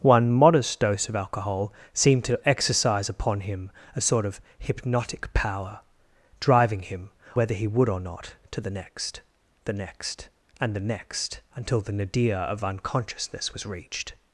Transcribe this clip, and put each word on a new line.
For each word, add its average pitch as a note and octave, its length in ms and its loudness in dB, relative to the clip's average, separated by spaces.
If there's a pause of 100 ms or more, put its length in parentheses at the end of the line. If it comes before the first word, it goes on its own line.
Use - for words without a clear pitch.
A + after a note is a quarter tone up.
One A#2+ 300 8
modest C#3 480 6
dose G#2 300 0
of A2 60 -6
alcohol G2 560 -4 (220)
seemed C3 320 4
to A#2+ 180 0
exercise A#2 640 2
upon G2+ 340 -2
him F#2+ 300 -8 (240)
a C3 60 -4
sort A#2 240 2
of G2 160 -6 (160)
hypnotic - 760 -4
power, G2 460 -2 (580)
driving A#2 420 4
him F#2 300 -12 (220)
whether A#2 200 2
he G2+ 120 -2
would A2+ 220 4
or F#2+ 100 -2
not F2+ 380 -12 (160)
to - 80 -6
the G2 100 -6
next, - 520 -10 (420)
the A2 80 -4
next, - 560 -10 (320)
and A2 160 0
the G2+ 40 -2
next - 600 -6 (160)
until A#2+ 240 -2
the G#2 120 -8
nadir G2+ 440 0
of G2+ 260 -4
unconsciousness - 920 -6
was - 120 -10
reached. - 480 -10 (200)